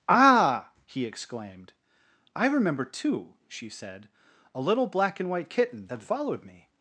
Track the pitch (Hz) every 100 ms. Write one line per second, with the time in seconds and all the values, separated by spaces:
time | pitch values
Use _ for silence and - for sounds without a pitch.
0 | - 208 269 247 165 113 - _ _ 135
1 | 117 - - 120 104 92 90 _ _ _
2 | _ _ _ - 247 285 190 139 127 -
3 | 302 160 85 _ _ - 113 - 104 95
4 | 107 _ _ _ _ 131 135 226 240 185
5 | 196 196 185 180 160 - 240 113 92 120
6 | - 247 285 139 101 90 _ _